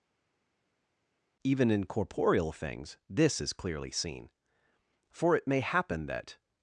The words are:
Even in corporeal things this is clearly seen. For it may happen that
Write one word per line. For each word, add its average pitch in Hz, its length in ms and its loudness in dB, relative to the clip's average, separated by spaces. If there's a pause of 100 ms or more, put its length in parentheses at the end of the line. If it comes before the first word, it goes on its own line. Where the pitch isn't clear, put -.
(1400)
Even 135 280 4
in 101 140 2
corporeal 95 640 0
things 69 460 -10 (120)
this 139 300 2
is 69 140 -4
clearly 73 380 -6
seen. 64 380 -6 (800)
For 165 260 2
it - 120 -2
may 135 140 2
happen 87 460 -2
that 62 300 -8 (260)